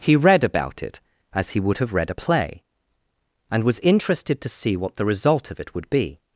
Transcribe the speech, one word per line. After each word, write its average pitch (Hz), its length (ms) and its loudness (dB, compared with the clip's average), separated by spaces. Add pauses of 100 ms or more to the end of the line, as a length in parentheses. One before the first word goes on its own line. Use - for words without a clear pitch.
He 151 140 4
read 160 280 6
about 78 380 -4
it - 180 -12 (320)
as 95 200 -2
he 107 100 -2
would 98 200 0
have 117 140 -4
read 82 160 0
a 90 60 -8
play, - 500 -2 (880)
and 110 120 0
was 120 160 0
interested 175 640 0
to 131 60 -6
see - 280 -2
what 92 200 -6
the 104 100 -2
result 127 440 0
of - 80 -12
it - 140 -12
would - 160 -8
be. 82 300 -2 (180)